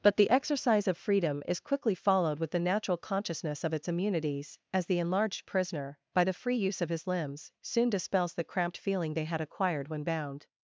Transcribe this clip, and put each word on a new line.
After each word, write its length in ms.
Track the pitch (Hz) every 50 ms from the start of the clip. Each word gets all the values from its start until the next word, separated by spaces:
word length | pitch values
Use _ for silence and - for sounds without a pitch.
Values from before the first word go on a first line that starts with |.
| -
But 140 | 202 196
the 120 | - 208 -
exercise 560 | 240 269 - - 294 262 - 247 220 214 202
of 100 | 196 170
freedom 460 | - - - 202 202 170 151 143 143 -
is 120 | - 180 -
quickly 340 | _ - 277 277 - 233 185
followed 460 | - _ 202 190 190 175 156 147 -
with 120 | 160 151
the 80 | - 175
natural 380 | 175 175 190 214 - - 180
consciousness 640 | 165 - - 196 196 208 - 160 - - 156 147 - -
of 100 | 156 160
its 140 | 151 -
immunities, 720 | - 170 170 185 214 190 165 147 147 143 139 147 - - _ _ _ -
as 140 | 185 175
the 100 | - 185
enlarged 480 | 175 170 170 185 196 220 208 - - -
prisoner, 540 | - - 190 185 - 170 147 139 139 143 _ _ _ _
by 100 | 185 180
the 100 | 185 180
free 220 | - - 247 254
use 260 | 240 196 190 196 -
of 80 | 180 151
his 160 | 165 160 -
limbs, 460 | 185 180 180 156 139 139 147 - - _ _
soon 280 | - - - 233 240 247
dispels 440 | 208 185 - - - 185 175 170 -
the 100 | - 160
cramped 340 | - - 190 175 175 -
feeling 360 | - - - 196 190 165 156 156
they 120 | 156 156
had 160 | 160 170 156
acquired 480 | 156 - - - 196 180 165 143 139 151
when 140 | 160 151 147
bound. 440 | 165 165 160 151 143 139 143 - _ _ _ _